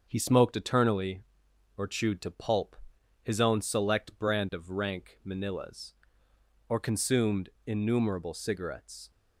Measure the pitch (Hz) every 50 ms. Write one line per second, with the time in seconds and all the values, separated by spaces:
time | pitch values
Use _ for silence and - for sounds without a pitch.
0 | _ _ - 113 - - 127 127 123 117 - 107 - - - 123 120 117 107 95
1 | 95 95 95 95 - _ _ _ _ _ _ _ _ _ _ - 101 101 - -
2 | 117 110 101 90 - - - - - - 113 98 - - - - - - _ _
3 | _ _ _ _ _ - 110 101 117 113 110 107 - - - 110 101 104 107 107
4 | - - - _ 107 107 107 104 101 95 - 87 80 87 92 98 101 98 95 92
5 | - - - _ _ 98 95 95 98 101 95 80 - - - - - - _ _
6 | _ _ _ _ _ _ _ _ _ _ _ _ _ _ 117 113 - - 110 101
7 | - - 131 123 113 107 104 98 92 - _ _ _ - 110 104 104 110 120 120
8 | 117 107 98 90 78 85 80 - - 113 104 87 90 80 69 - _ - - -
9 | - - _ _ _ _ _ _